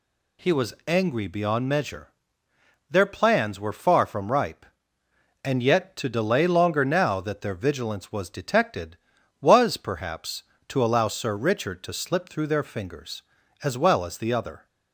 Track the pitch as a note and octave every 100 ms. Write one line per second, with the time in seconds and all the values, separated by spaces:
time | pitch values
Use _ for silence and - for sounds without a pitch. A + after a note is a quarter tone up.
0 | _ _ _ _ F3+ D3 A2+ - - F3
1 | F#3 A#2+ F#2+ G2 G#2 A2+ C3 D3 - C#2+
2 | C#2+ _ _ _ _ _ _ _ _ D#3+
3 | G3 - A3 G3+ G#2+ G2 G#2 - - D#3+
4 | G#2+ A2 G2 C#3 F#2 - _ _ _ _
5 | _ _ _ _ C#3 C3 B2 F3+ F#3 -
6 | C3 A2+ G#2+ B2 F3 F3 F3 D3 C3+ E3
7 | D#3+ F#2+ G2 G2 G#2 F#2 C3 C#3 A2+ G#2
8 | - G#2+ F2+ - - G#3+ A3+ F#2+ E2 -
9 | _ _ _ _ C#3 A3 A3+ - - F#2+
10 | F2+ E2 - - _ _ _ C#3 A2+ A#2
11 | G#2+ - A#2 G2+ C#3 G3 G#2 F2+ - -
12 | - F3+ F3+ - D3+ D3+ - A#2 G2 D#2+
13 | D2 - _ _ _ _ D3 A#2+ F3+ C3+
14 | F2 - A2+ A#2+ E2 - _ _ _